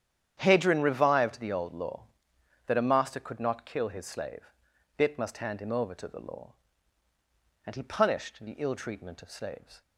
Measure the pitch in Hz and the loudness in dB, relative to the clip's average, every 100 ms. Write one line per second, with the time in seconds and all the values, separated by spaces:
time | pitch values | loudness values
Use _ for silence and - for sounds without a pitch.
0 | _ _ _ - 190 190 180 156 147 127 | _ _ _ 0 6 6 6 4 2 4
1 | 143 143 117 - 110 95 85 82 85 - | 4 6 2 -2 -4 -4 -4 -6 -6 -6
2 | - _ _ _ _ _ - 120 123 135 | -16 _ _ _ _ _ 0 2 4 4
3 | 135 131 - 120 117 113 - 147 113 92 | 2 -6 -10 -4 -2 -2 -6 -4 -4 -4
4 | - - 71 58 - _ _ _ _ - | -8 -8 -8 -10 -18 _ _ _ _ 2
5 | 147 147 107 - 117 104 104 120 104 90 | 2 2 -6 -4 -6 -6 -4 -2 -4 -6
6 | - - - - - _ _ _ _ _ | -12 -10 -12 -14 -16 _ _ _ _ _
7 | _ _ _ _ _ _ - 120 131 - | _ _ _ _ _ _ -12 -12 -10 2
8 | 214 110 - - 107 117 143 120 - 101 | 4 2 -4 -12 -14 -4 -4 -4 -6 -8
9 | 90 82 - - 104 - - - _ | -10 -14 -16 -10 -10 -10 -16 -20 _